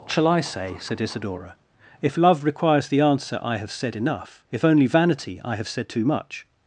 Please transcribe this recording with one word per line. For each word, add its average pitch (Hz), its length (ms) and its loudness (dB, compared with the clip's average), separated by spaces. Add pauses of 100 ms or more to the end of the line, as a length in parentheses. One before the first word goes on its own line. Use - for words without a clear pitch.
shall 160 200 2
I 165 140 4
say?' 92 380 -8
said 107 220 -6
Isidora; 98 540 -6 (460)
'if 139 160 0
love 165 260 4
requires 147 440 2
the 139 140 2
answer, 143 400 0
I 117 160 -4
have 104 140 -8
said 113 240 -6
enough; 139 460 -6 (100)
if 120 120 -2
only 156 240 6
vanity, 160 560 2
I 117 120 -4
have 104 120 -6
said - 240 -8
too 170 160 -2
much.' - 420 -4 (200)